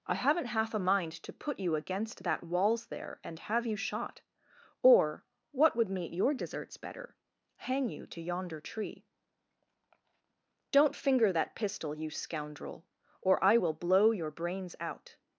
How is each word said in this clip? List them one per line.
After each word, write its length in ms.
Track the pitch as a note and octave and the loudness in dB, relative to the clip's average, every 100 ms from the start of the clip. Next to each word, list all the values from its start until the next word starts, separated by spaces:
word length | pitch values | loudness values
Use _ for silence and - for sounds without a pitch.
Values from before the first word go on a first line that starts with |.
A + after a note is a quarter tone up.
| - | -2
I 80 | |
haven't 320 | G3 A#3+ E4+ A3+ | 0 2 0 -2
half 260 | A3+ A3 | -2 -2
a 60 | G#3+ | 0
mind 320 | F#3 G3 E3 | 0 0 -2
to 200 | - - | -8 -12
put 260 | - - - | -8 -6 -2
you 160 | F#3 | 0
against 480 | D#3 - F#3 A3 - | -2 -2 -4 -4 -4
that 200 | F3 D#3+ | -4 -4
walls 440 | E3 F3 G3+ A3+ - | -2 0 2 0 -4
there 320 | - - - | -8 -8 -10
and 160 | E3+ D#3+ | -10 -10
have 260 | - A#3 | -2 -2
you 100 | A#3 | 0
shot; 460 | G#3 - G#3+ G#3+ - _ _ _ - - _ | -4 -4 -6 -8 -10 _ _ _ -20 -20 _
or, 420 | C4 A3+ D3+ D#3 _ _ _ | 8 8 6 -2 _ _ _
what 240 | C#4 D#4 | 2 2
would 140 | A#3 G3+ | 4 0
meet 240 | F#3+ F3 | -2 -4
your 200 | E3+ A#3+ | 0 0
deserts 440 | C4+ E3+ D3 - - | 0 -4 -6 -10 -12
better, 380 | F2+ - - _ _ _ _ _ | -10 -10 -14 _ _ _ _ _
hang 320 | - C4+ B3+ | -4 -2 -2
you 160 | C#3+ B2+ | -6 -10
to 140 | - | -8
yonder 380 | E3 F3 F#3 D#3 | -4 -4 -4 -8
tree. 460 | - - F#3+ - _ _ _ _ _ _ _ _ _ _ _ _ _ _ _ _ _ | -8 -6 -6 -8 _ _ _ _ _ _ _ _ _ _ _ _ _ _ _ _ _
Don't 240 | C#4 D#4 | 4 4
finger 360 | - C#4 C4 G#3+ | 2 2 4 4
that 240 | D#3+ - | 2 -2
pistol, 380 | - G#3 - D3+ | -2 -4 -2 -6
you 160 | D3+ D#3 | -4 -6
scoundrel, 760 | - - D#3 D3+ D3 C#3+ D3 _ _ _ _ | -6 -6 -6 -6 -8 -10 -10 _ _ _ _
or 220 | F#3 F#3 | 0 4
I 140 | F#3+ A#3 | 4 4
will 180 | E3+ | 2
blow 380 | D#3+ F3 F#3 G#3+ | -2 2 6 6
your 200 | G#3+ D#3 | 2 -4
brains 440 | C#3+ E3+ F#3+ F#3 - | -4 -6 -4 -8 -8
out. 380 | E3+ - - - _ | -8 -8 -14 -20 _